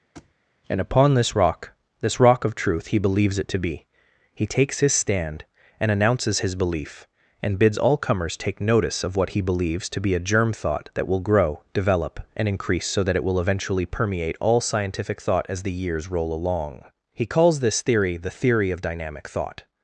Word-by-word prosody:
And 95 +1 -1
upon 135 +7 +5
this 120 -2 +2
rock, - - +1 0.3
this - - -1
rock 125 0 +7
of 110 +1 -1
Truth, 80 - -2
he 110 - +1
believes 100 0 +1
it - - -3
to 100 - -2
be, 85 -5 -5 0.5
he 105 - -1
takes 135 +7 +1
his 140 -1 +5
stand, 80 -7 0 0.3
and 110 -1 +2
announces 105 0 +2
his 95 -1 -3
belief, 85 -6 -4 0.3
and 100 -2 -2
bids 110 -1 +4
all 145 - +4
comers 85 - -2
take 100 -1 -5
notice 110 +2 +1
of 90 - -5
what 95 - +1
he 105 - -1
believes 90 -1 -2
to - - -5
be 95 -2 0
a 90 - +1
germ 110 +5 +2
thought - - -4
that - - -2
will 95 +1 0
grow, 90 -6 +2
develop, - - 0 0.2
and 110 -1 -1
increase 95 -3 -2
so 100 - 0
that 95 -1 +1
it - - +1
will 95 -1 0
eventually 95 0 -1
permeate 90 -3 -3
all 115 +2 +4
Scientific 105 -4 -3
Thought - - 0
as 95 -1 -6
the 95 -3 -4
years 90 -1 -5
roll 80 -2 -2
along. 85 -2 -4 0.3
He 120 0 -3
calls 165 +2 +4
this 110 -4 +2
theory 100 -9 +1
"The 90 +2 -7
Theory 115 -7 +1
of 90 -1 -5
Dynamic 80 -5 -7
Thought." - - -7
95 Hz, 195 wpm, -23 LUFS, 90-110 Hz, 0.5 s, rock